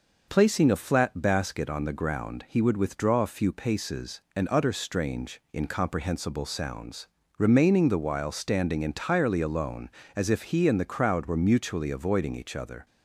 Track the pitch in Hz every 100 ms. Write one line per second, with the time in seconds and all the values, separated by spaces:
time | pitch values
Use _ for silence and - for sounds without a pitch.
0 | _ _ _ 190 208 - 147 95 - 135
1 | 127 87 98 95 92 - 71 76 76 76
2 | 80 71 55 60 - 120 113 101 98 -
3 | 107 120 104 - 98 - 120 107 - 67
4 | 62 - _ - 95 143 143 - - 95
5 | 73 62 62 - _ - 73 - 90 82
6 | 87 82 85 71 67 - 73 57 58 -
7 | - _ _ - 107 127 165 196 156 92
8 | 76 73 76 - - 98 87 80 78 -
9 | - 180 135 90 78 80 69 60 60 -
10 | - - 98 107 - 165 175 104 107 -
11 | 120 90 82 82 92 123 - 87 73 67
12 | 85 101 76 62 - 71 60 60 - _